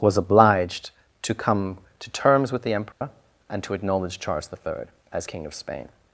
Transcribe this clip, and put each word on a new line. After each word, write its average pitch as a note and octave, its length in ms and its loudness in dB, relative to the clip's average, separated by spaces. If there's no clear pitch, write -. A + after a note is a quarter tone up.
was G2+ 160 4
obliged G2 720 4
to - 120 -4
come G2 440 -2
to - 100 -16
terms C#3 420 2
with B2 120 -6
the A#2 100 -2
Emperor, G#2+ 360 -8
and G2+ 120 -6
to G2+ 140 -6
acknowledge F#2+ 420 -2
Charles D#2 300 -6
the - 80 -14
Third. - 340 -10
as F2 140 -6
king F2 180 -12
of D2+ 120 -12
Spain. C2 340 -12